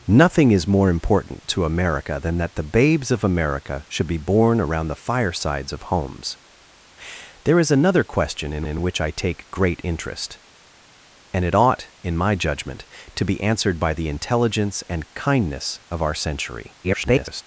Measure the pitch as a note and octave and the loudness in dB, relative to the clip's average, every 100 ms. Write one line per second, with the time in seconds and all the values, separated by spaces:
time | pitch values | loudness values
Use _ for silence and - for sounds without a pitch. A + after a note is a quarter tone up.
0 | - A2+ E3+ - C3+ G2 F#2 G2 G2 E2+ | 6 6 6 6 6 6 4 4 4 2
1 | - G2 - - - - D#2+ E2 F2+ C#2+ | 2 2 0 -12 -6 -2 0 0 0 -2
2 | - D2 D#2+ E2+ E2+ - D2+ F#2 D3 D#3+ | -4 -6 -2 -2 -4 -6 -2 2 4 2
3 | B2+ B2 G2+ F2 D2+ C#2 - C#2 - - | 0 0 2 2 0 -4 -6 -10 -8 -6
4 | D#2 E2 D2+ G#2 A2+ A#2 D#2 D#2+ D#2+ C#2+ | -2 -2 0 4 4 2 0 -2 -2 -6
5 | - B2 G2+ - D#2+ C#2+ C#2 D2+ - F2+ | -4 -2 -2 -2 -4 -4 -6 -10 -2 -2
6 | C#2 G1+ - - - - - - - - | -2 -8 -12 -12 -20 -20 -20 -20 -20 -20
7 | - - - - - E3+ D#3+ C#3 F3 F3+ | -18 -18 -20 -4 2 4 4 4 4 2
8 | A2+ - D#2 - D2+ D2+ D2+ D#2 F2+ - | 0 -2 -2 -4 -6 -4 -4 -2 -2 -2
9 | D#2 - F#2 E2 - - F#2 D#2+ F2 E2 | -4 -2 -4 -4 -12 0 0 0 -4 -4
10 | - - - - - - - - - - | -6 -10 -12 -14 -20 -20 -20 -20 -20 -20
11 | - - - F#2 F2 F#2+ B2 - - _ | -20 -20 -6 -2 2 4 4 2 -8 _
12 | F2+ E2 F#2+ G2 E2 C#2+ - C2 - - | -4 0 0 0 -2 -4 -8 -12 -16 -20
13 | - - F#2+ F#2+ G#2 A2 G2+ E2 E2+ D#2+ | -14 -4 -2 0 0 0 0 0 -2 0
14 | D#2+ D2 - A#2+ A#2 G#2+ G2+ - - E2 | -4 -4 -2 0 2 0 -2 -4 -6 -6
15 | D#2 - - C#3 F2 C2+ - - - E2 | -6 -6 0 2 0 -4 -8 -10 -10 -4
16 | D#2 D#2 E2 C#2+ - A#1 - - F2+ F#2+ | -2 -2 -4 -6 -8 -10 -16 -10 -4 -4
17 | - B2+ - - | 2 0 0 -14